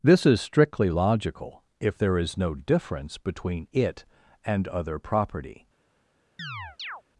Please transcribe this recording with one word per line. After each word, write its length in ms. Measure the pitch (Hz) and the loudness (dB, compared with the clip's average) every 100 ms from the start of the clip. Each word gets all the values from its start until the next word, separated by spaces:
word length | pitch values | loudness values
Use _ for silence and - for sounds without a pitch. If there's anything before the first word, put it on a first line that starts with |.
This 220 | 131 180 | 8 6
is 160 | 156 110 | 6 4
strictly 480 | - - 151 - 98 | 2 2 2 4 0
logical 720 | 82 95 113 90 - 62 - _ _ | 4 2 2 -2 -8 -14 -16 _ _
if 180 | 107 - | -4 0
there 220 | 101 90 | 0 2
is 180 | 82 - | 0 -2
no 160 | 90 | -4
difference 640 | 71 - 165 - 76 73 - | -4 0 -2 0 -10 -10 -8
between 480 | 95 - 92 87 78 | -8 -6 -6 -6 -4
it 320 | 127 107 - - _ _ _ - | -2 -2 -4 -20 _ _ _ -2
and 220 | 101 92 | -2 -2
other 320 | 87 82 78 | -4 -6 -8
property. 640 | - 107 104 - 67 - _ _ _ _ _ _ _ - 1077 1077 932 - - - _ | -2 -2 -2 -6 -12 -18 _ _ _ _ _ _ _ -16 -12 -12 -12 -14 -14 -14 _